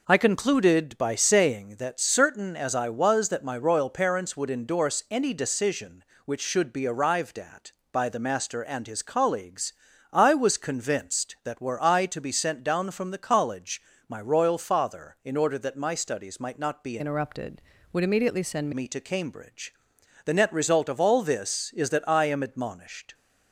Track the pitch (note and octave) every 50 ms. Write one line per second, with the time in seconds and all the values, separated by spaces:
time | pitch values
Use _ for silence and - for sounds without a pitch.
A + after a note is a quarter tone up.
0 | _ - F3+ G3 - A3 F#3+ - - B3+ C#4+ C4 F#3+ F3+ E3 D#3+ D#3+ C#3 A#2 _
1 | B2+ A#2 A2 - - - G#3 G#3 F#3 D3 A#2 G#2 G2 G2+ G#2 G#2 B2+ B2+ - -
2 | - - - B3 C4+ D4+ B3+ G#3 G3 F#3+ E3+ D3 C#3+ B2+ A#2+ B2 A#2+ A#2+ A2+ B2
3 | E3+ G3+ A3 A3 G#3+ F3+ F3+ D3 C#3+ C3 B2 A#2+ B2 E3 E3+ D#3 C3+ B2+ - -
4 | F#3 F3+ F3+ F#3 F#3 - - C#3+ C#3 C3+ C3 B2 A#2 A#2 E3+ F3 D#3 C#3+ - -
5 | - _ G#3+ B3 C#4+ C#4+ A3 D3 C3 A2 - - G3+ G3+ E3+ - G#2+ F#2 F2 F2+
6 | _ _ _ _ _ - C#3+ C#3 - - - F#3 E3+ B2+ - C#3 C3+ B2 A#2 B2
7 | C#3+ D#3 F3 F3 D#3 - - A2 F#2 E2+ - - _ - _ _ _ _ - B2+
8 | B2 B2 A2 A2+ A#2 C3 C3+ B2+ - - - A#2+ A#2 C#3 C#3+ B2 A2+ G#2+ G#2+ -
9 | - - - B3 C4+ A#3+ D3 G#2 F#2 F2+ F#2 - - - _ _ _ _ _ _
10 | _ _ - E3+ G#3 C4 D#4+ C#4+ B3+ G3+ - - - - C#3 B2 A2+ C3+ D3 B2+
11 | - - - - - - - _ _ A#2+ A#2 _ B2 B2+ B2 B2 D3 E3 F3 F3+
12 | F#3+ F#3 - D#3+ C#3 C3+ B2 - - D#3+ D#3 C3 C3 D3+ D#3 F3 F#3 G3 F3 -
13 | F#3 F#3 F#3+ G3 - - A#3+ G#3+ E3 A#2+ G2+ F#2 F2+ - - - _ _ _ _
14 | _ _ A#2 A2 G#2 A#2+ D3+ D#3+ E3 E3+ E3+ E3 - - F#3+ D#3+ C#3 A#2 - -
15 | - - - _ _ C3+ C3+ D3 D3+ D3+ C#3 C3+ B2 C3+ B2+ C#3 C#3+ D#3 E3+ -
16 | - - B2 G2+ G2+ F#2+ F#2 - B2+ B2+ B2+ - D3 D3+ C#3+ _ _ C3+ A#2+ A2+
17 | C3+ D3 D3 D3+ D3 - - - - - - - - _ _ _ _ _ - F3
18 | F3 F#3 G#3 A3 B3 - - F#3 F3 - - D#3 D3 D3 D3 C3 B2+ - - C3+
19 | - - F#3 F#3+ F3 B2+ - - - - _ - - - _ _ _ _ _ _
20 | _ _ _ - _ - D#3 F#3+ G#3+ G#3+ - D#3+ C#3+ - E3 D#3+ C#3+ D3+ C3 A#2
21 | E3+ G3+ A#3 B3+ G#3+ D3+ C3+ G#2 G2 - - - - - - G3 D3+ C3 D#3 D3+
22 | - D#3+ D#3+ D#3+ D#3 D3+ C#3+ C#3+ C#3 - _ B2+ B2 A2 F#2+ F2 F2 - - -
23 | - - - _ _ _ _ _ _ _